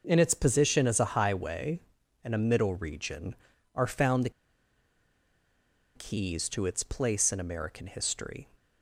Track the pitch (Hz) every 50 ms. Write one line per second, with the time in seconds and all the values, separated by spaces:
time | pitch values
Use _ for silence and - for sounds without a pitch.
0 | - - 175 165 165 - - - - 139 - 139 147 - - 151 131 120 110 -
1 | 120 - - 117 104 101 101 90 82 78 82 - - - 165 175 - _ _ _
2 | _ _ _ _ _ 123 113 107 107 113 117 113 113 98 92 92 90 78 78 80
3 | - - - - 98 98 117 _ _ _ _ _ _ _ _ 131 127 - - -
4 | 143 131 127 127 123 117 - _ _ _ _ _ _ _ _ _ _ _ _ _
5 | _ _ _ _ _ _ _ _ _ _ _ _ _ _ _ _ _ _ _ -
6 | - - 110 95 98 90 82 80 - - - - 98 90 - - - - - -
7 | 135 120 107 101 - - - 95 87 87 85 80 78 80 - - - 95 - -
8 | - - - - - - - - - _ _ _ _ _ _ _